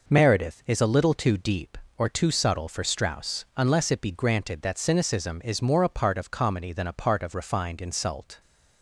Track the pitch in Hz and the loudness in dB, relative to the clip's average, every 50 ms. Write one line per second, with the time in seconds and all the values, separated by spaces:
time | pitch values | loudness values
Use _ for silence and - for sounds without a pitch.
0 | _ - 139 151 151 139 107 90 87 82 - - _ - 117 - 120 107 117 143 | _ 4 4 6 8 8 6 4 2 -6 -10 -10 _ -2 0 2 2 4 4 4
1 | 143 165 147 - - 127 104 95 - 110 101 87 - _ - - - - _ - | 4 4 2 2 2 2 2 2 0 -2 -2 -2 -4 _ -14 -16 -16 -16 _ -2
2 | 117 - _ - 165 165 - - - 117 92 - 78 82 - - 87 - - - | -2 -2 _ 0 0 2 2 2 2 2 0 0 -4 -8 -6 -6 -4 -4 -2 0
3 | 113 85 73 71 - - - - - _ _ - 131 127 147 170 151 - 139 - | -2 -2 -2 -6 -8 -8 -8 -8 -10 _ _ 0 2 2 2 2 2 0 -2 -2
4 | - 104 87 - - 120 113 104 95 - 92 76 - 95 92 - - - 160 180 | -2 -8 -4 -2 0 2 2 0 0 -4 -10 -4 -4 -4 -4 -2 0 2 2 2
5 | - - - 98 - - 80 - - 120 107 - 127 123 147 175 180 175 _ - | 2 0 -2 -4 -4 -6 -8 -6 -6 -4 -4 -2 0 2 2 2 2 0 _ 0
6 | - 101 92 95 87 - - - 131 107 95 87 85 90 85 92 90 87 85 - | 0 0 0 -2 -6 -8 -4 -2 0 0 0 -2 -6 -6 -6 -4 -4 -4 -6 -2
7 | - 123 107 98 92 85 - 92 - - - 98 87 87 87 - 92 87 - - | 0 0 0 0 -2 -6 -8 -8 -6 -2 -2 -2 -2 -4 -6 -8 -8 -6 -6 -4
8 | - 90 73 - - _ - - _ _ _ _ _ _ _ _ | -4 -4 -4 -6 -12 _ -20 -20 _ _ _ _ _ _ _ _